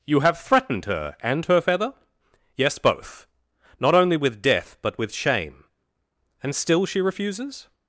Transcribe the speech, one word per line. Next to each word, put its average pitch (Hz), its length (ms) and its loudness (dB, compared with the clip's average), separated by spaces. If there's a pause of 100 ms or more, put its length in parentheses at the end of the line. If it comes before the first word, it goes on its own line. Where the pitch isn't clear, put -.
"You 143 160 2
have 165 180 2
threatened 254 460 0
her 78 360 -4
and 139 240 -2
her 175 160 4
feather?" 185 340 -2 (600)
"Yes 135 240 -2
both. - 480 -2 (520)
Not 143 160 2
only 180 220 4
with 127 240 0
death 101 400 0
but - 180 -4
with 110 140 -4
shame." 82 520 -4 (800)
"And 139 120 -6
still 170 300 0
she 190 160 -2
refuses?" 202 680 -6 (200)